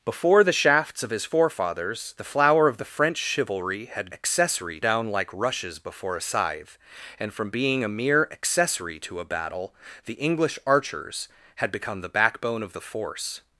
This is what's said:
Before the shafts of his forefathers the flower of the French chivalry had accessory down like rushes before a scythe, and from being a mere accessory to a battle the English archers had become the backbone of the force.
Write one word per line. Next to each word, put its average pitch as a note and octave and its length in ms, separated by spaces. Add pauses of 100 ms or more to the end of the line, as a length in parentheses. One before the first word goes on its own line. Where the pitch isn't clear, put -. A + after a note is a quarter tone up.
Before F3+ 400
the F3+ 100
shafts D3 500
of A2 80
his G#2+ 140
forefathers G2 920
the G#2+ 60
flower D3+ 440
of B2 100
the C3+ 120
French D#3 280
chivalry G2 680
had G2 260
accessory F2 720
down A2+ 300
like G2 240
rushes F#2+ 460
before F#2 360
a E2 60
scythe, D#2 560 (400)
and G#2 160
from G#2 160
being C3 320
a A2 60
mere C3+ 420
accessory F2 680
to - 180
a F2 60
battle E2+ 500 (300)
the A#2 100
English D#3 500
archers - 640 (280)
had G#2+ 160
become G#2 280
the F2 140
backbone A2+ 480
of G2 120
the E2 60
force. - 600 (180)